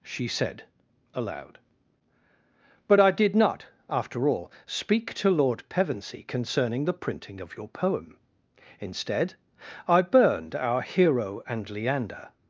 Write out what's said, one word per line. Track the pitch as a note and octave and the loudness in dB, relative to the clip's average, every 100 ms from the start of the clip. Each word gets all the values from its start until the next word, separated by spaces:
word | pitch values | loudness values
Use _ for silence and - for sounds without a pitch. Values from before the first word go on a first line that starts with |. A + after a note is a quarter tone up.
She | - - A#2+ | -12 -8 -6
said, | - G#2+ - - _ _ _ _ | -2 -4 -6 -20 _ _ _ _
aloud: | - A2 D2 C2+ - _ _ _ _ _ _ _ _ _ _ _ _ - | -8 -6 -8 -12 -20 _ _ _ _ _ _ _ _ _ _ _ _ 4
"But | G3+ | 6
I | G3 | 6
did | F3 G#3 G#3 | 6 4 4
not, | G3 F2 - _ - | 2 0 -14 _ -4
after | C#3 - A#2+ C#3+ | -4 -2 -2 0
all, | G2+ E2+ - - | 0 -4 -18 -12
speak | - - A3 A3+ | -10 -2 -2 -2
to | - G3 | -2 0
Lord | E3+ C3 A2+ - | 4 2 0 -4
Pevensey | - F3+ G#2+ - - | -2 -2 -2 -8 -16
concerning | - B2 A#2 - A#2+ A#2+ | -8 -6 -2 -2 0 0
the | D3+ | -2
printing | F3 - - - G2 | -4 -6 -6 -10 -14
of | F2 - | -12 -12
your | G#2+ | -14
poem. | - F#3 C#3 D#2+ - _ _ _ _ - - | -2 -2 -2 -6 -20 _ _ _ _ -20 -12
Instead, | G2 - - G#2+ F3+ - _ _ - - - | -10 -8 -4 -2 -2 -6 _ _ -20 -12 2
I | F3 | 2
burned | F3+ C4 G3 F#2+ D#2+ | 6 6 6 2 -4
our | - B2 B2 | -6 -2 -2
'Hero | - - F3 B2+ G2+ G2+ - | -2 2 4 4 -2 -8 -6
and | A2+ G2 | -8 -6
Leander'." | G#2 A2+ C#3 A2 - - _ | -4 -2 -2 -4 -10 -16 _